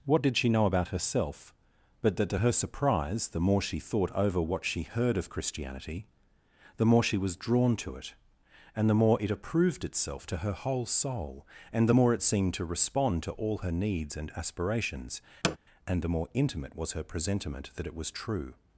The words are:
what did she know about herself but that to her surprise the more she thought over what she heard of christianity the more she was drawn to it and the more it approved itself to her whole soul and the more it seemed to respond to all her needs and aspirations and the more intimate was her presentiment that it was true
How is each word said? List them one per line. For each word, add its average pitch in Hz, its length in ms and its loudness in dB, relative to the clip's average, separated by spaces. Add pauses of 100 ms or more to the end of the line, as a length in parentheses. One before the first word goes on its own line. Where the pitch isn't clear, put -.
what 139 180 2
did 131 120 2
she - 140 4
know 110 160 4
about 90 220 2
herself - 640 -4 (480)
but 101 140 2
that 98 140 0
to 98 100 0
her 113 160 2
surprise 101 760 0
the 82 140 -4
more 98 200 4
she - 180 -6
thought 92 320 0
over 95 300 0
what 85 220 -2
she - 200 -4
heard 120 340 0
of 80 120 -4
christianity 78 800 -8 (680)
the 113 80 4
more 117 180 6
she - 140 0
was 92 180 0
drawn 123 420 2
to 65 200 -10
it - 160 -14 (600)
and 110 160 2
the 107 60 6
more 110 260 6
it 101 100 0
approved 165 520 0
itself - 440 -6
to 90 100 -4
her 101 160 -2
whole 131 320 -4
soul 82 600 -4 (280)
and 113 160 4
the 120 60 6
more 123 200 8
it 92 100 0
seemed 95 320 2
to 92 100 -4
respond 87 580 0
to 87 100 -6
all 107 260 -2
her 90 140 -4
needs 85 460 -2
and 78 180 -8
aspirations 87 840 -4 (640)
and 90 160 0
the 85 60 -2
more 82 240 0
intimate 117 420 -2
was 80 180 -4
her 80 120 -6
presentiment 78 680 -4
that - 120 -6
it 78 80 -10
was 80 160 -6
true 76 440 -6 (220)